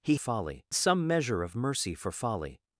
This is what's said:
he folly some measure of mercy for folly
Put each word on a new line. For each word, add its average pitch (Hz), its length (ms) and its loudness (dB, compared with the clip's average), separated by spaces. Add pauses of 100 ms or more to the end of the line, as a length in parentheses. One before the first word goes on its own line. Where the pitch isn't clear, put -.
he 151 140 6
folly 85 580 -4
some 180 340 4
measure 123 340 2
of 87 140 -4
mercy 123 380 -2
for 90 180 -6
folly 82 480 -4 (200)